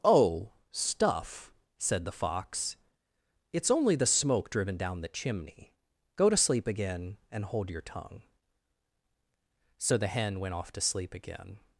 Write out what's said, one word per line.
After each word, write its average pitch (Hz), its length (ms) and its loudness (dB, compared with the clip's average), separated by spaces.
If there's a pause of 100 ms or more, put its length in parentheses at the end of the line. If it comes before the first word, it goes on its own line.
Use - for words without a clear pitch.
"Oh, 107 480 6 (200)
stuff", - 800 -2 (240)
said 87 280 -2
the 92 80 -6
Fox; - 680 -6 (720)
"it's 170 200 0
only 262 240 6
the 131 100 2
smoke 123 440 2
driven 98 280 0
down 90 240 -4
the 82 60 -6
chimney; - 680 -8 (400)
go 202 140 6
to 208 80 4
sleep 123 300 2
again, 98 500 -4 (140)
and 107 140 -4
hold 101 240 -4
your 82 120 -8
tongue." - 400 -14 (1600)
So - 200 2
the 101 100 0
Hen 101 320 -2
went 92 140 -4
off 87 200 -8
to 98 80 -8
sleep 92 320 -4
again. 90 460 -14 (200)